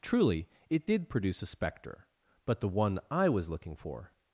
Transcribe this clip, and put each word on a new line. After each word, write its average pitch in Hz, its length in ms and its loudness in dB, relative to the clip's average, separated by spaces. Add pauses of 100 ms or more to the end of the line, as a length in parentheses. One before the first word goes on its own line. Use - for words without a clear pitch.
Truly, 123 460 2 (220)
it 160 180 0
did 214 240 0
produce 95 340 -2
a - 40 -6
spectre, - 640 -8 (360)
but 120 160 -2
the 104 80 0
one 98 320 0 (100)
I 180 180 2
was 92 200 0
looking 78 280 -8
for. - 400 -12 (180)